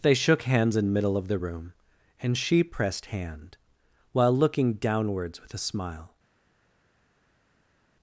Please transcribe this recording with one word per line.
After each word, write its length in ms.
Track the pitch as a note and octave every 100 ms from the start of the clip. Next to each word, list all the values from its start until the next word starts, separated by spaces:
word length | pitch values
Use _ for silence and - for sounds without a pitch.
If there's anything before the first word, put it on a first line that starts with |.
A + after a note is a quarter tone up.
They 120 | D3+
shook 300 | C3 - D#3
hands 320 | B2 B2+ A2+
in 180 | A2 G2+
middle 220 | G2+ G2+
of 120 | G2 F#2
the 100 | G2+
room, 380 | F2 E2+ E2+ - _ _ _ _
and 160 | B2 B2
she 260 | - E3+
pressed 440 | E3 - G2+ - -
hand, 520 | G2+ F2 D2+ D#2 - _ _ _ _ _
while 200 | B2+ B2
looking 420 | B2+ D3+ - B2
downwards 680 | G#2+ A#2 A2 G#2+ F#2+ F2 -
with 120 | -
a 40 | A2
smile. 560 | - G#2+ F2+ D#2+ E2 _ _ _ _ _ _ _ _ _ _ _ _ _ _ _ _ _ _ _